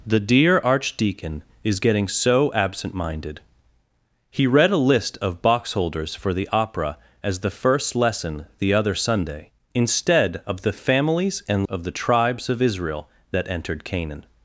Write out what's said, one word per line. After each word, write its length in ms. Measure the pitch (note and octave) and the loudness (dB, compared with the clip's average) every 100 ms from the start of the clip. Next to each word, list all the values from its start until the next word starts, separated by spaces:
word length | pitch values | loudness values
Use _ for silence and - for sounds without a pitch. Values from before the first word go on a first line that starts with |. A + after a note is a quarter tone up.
"The 140 | A2 A2 | 2 0
dear 380 | G2+ B2+ D#3+ F#3 | 4 4 4 2
Archdeacon 840 | B2 C3+ - - G#2+ F#2 D#2+ D#2 - _ | 2 0 -2 -2 -2 -2 -8 -10 -12 _
is 160 | A2 F#2+ | -2 2
getting 300 | A#2 G#2+ G2 | 2 2 0
so 460 | - B2 B2+ D3 | 0 2 2 2
absent 400 | G#2+ F#2+ F#2+ F#2 | 0 -2 -4 -8
minded. 480 | F#2+ E2 D#2+ D#2 D#2 _ _ _ _ _ _ _ _ _ | -4 -4 -6 -8 -12 _ _ _ _ _ _ _ _ _
He 160 | - C3+ | 0 4
read 260 | C3+ C#3 | 6 6
a 160 | F#3+ C3 | 4 4
list 300 | B2 - - | 2 0 -4
of 220 | G2 F2 | -6 0
box 320 | A2 A#2+ - | 2 2 0
holders 420 | G#2 F2 D#2+ D#2 - | -2 -2 -2 -8 -4
for 160 | G2+ | -2
the 160 | F2+ G2 | -2 0
opera 420 | G#2+ A2 - D2+ D2+ _ _ | 0 0 -2 -4 -6 _ _
as 180 | G#2 F#2 | -6 -4
the 100 | G#2+ | -4
First 440 | - C3 C#3 - | -2 0 0 -2
Lesson 520 | A#2+ A#2+ G#2+ E2 D2+ D2+ _ | 0 0 0 -6 -8 -12 _
the 120 | G2 | 2
other 220 | G2+ G#2 | 2 2
Sunday, 560 | F#2 - A2 D#2 D2 - _ _ | -2 0 0 -2 -8 -16 _ _
instead 680 | B2 A#2+ - - E3 G2 E2+ - | -2 0 0 2 2 2 -2 -8
of 160 | F#2+ | -2
the 100 | A2 | -2
families 720 | - - C3 D3+ E3 F#3+ - - | -2 0 2 2 0 -2 -4 -2
and 180 | G2+ G2 | -2 0
of 160 | F#2+ | -4
the 80 | F2 | -6
tribes 580 | - - A#2 A#2+ B2 - | -4 2 2 2 -2 -4
of 100 | A#2+ | 0
Israel 480 | B2+ F#2+ E2 D2+ - _ _ | 0 0 -4 -6 -10 _ _
that 160 | F#2 - | -4 -2
entered 380 | F2 D#2+ D#2 | -6 -4 -8
Canaan. 420 | - F#2 D#2+ D2 - _ | -4 -6 -6 -10 -16 _